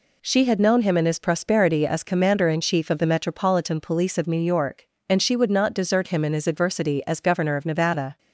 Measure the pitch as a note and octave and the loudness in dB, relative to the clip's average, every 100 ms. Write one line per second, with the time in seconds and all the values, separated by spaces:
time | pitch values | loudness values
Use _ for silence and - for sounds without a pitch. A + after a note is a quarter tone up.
0 | _ _ - B3+ C4 G3+ G#3 B3 G3+ F3 | _ _ -2 0 2 2 4 4 2 2
1 | E3 E3 - E3+ - A3 F3+ D#3 D3+ D#3+ | 2 0 -2 -2 0 2 4 2 0 -2
2 | - F3+ F#3 G3+ E3+ D#3+ - E3+ D#3 D3+ | -2 0 2 2 2 0 0 -2 0 0
3 | E3 D#3+ - - F#3+ F#3 - D#3+ - E3+ | 0 0 -2 -2 0 0 0 -6 -2 -2
4 | F#3 - E3 E3 E3+ F3 C#3 - _ _ | 0 -2 -2 -2 0 0 -2 -6 _ _
5 | - F#3+ - B3 A#3 G3 G#3+ G3 F3+ F#3+ | -2 0 0 0 2 2 0 -2 -2 -2
6 | F#3 E3 D3+ D3+ D#3+ D#3 F3+ - D3+ C#3 | 0 -2 0 0 -2 0 -2 0 -2 -2
7 | - D#3+ F3+ F3 D3+ C#3+ D#3+ D#3 E3+ E3 | -4 -2 0 0 0 -2 -2 -2 0 -2
8 | C3+ - _ | -6 -12 _